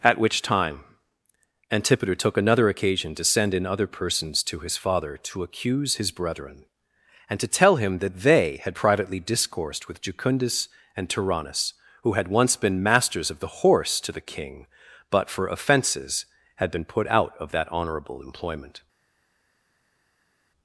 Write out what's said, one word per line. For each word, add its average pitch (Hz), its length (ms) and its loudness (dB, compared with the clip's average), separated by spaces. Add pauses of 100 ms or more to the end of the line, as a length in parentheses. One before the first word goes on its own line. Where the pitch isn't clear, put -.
At 120 140 6
which 110 240 2
time 82 380 0 (920)
Antipater 104 440 2
took - 200 0
another 113 340 4
occasion 95 460 -2
to 82 80 -8
send 104 300 2
in 92 140 0
other 98 180 0
persons 82 580 -4
to - 140 -6
his 82 180 -6
father 85 420 -2
to - 260 -8
accuse 131 520 -2
his 104 140 -4
brethren, 71 560 -8 (640)
and 101 100 -4
to 123 80 -2
tell 190 280 6
him 98 240 0
that 95 180 -2
they 92 460 4
had 92 120 -4
privately 98 460 2
discoursed - 680 -4
with 85 120 -12
Jucundus 127 680 -2 (260)
and 92 160 -6
Tyrannus, 85 640 -2 (320)
who 117 80 2
had 98 160 0
once 120 260 4
been 95 280 0
masters 107 460 2
of 78 120 -8
the - 240 -8
horse 123 360 4
to - 120 -8
the - 80 -10
king, 71 460 -12 (440)
but 98 180 2
for 95 200 -4
offenses - 800 0 (300)
had 92 140 -2
been 82 140 -4
put 104 240 -2
out 110 320 2
of - 100 -8
that 80 220 -2
honorable 78 500 -4
employment. 71 600 -10 (1800)